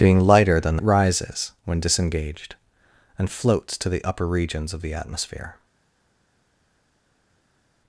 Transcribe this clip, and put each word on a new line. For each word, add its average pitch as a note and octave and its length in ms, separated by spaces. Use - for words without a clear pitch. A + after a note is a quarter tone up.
Being F#2 240
lighter G2 340
than D#2+ 200
rises G2 680
when E2+ 160
disengaged E2 720
and F#2+ 100
floats - 500
to - 120
the F2+ 140
upper F2+ 240
regions E2+ 440
of D#2+ 100
the D#2 120
atmosphere. - 680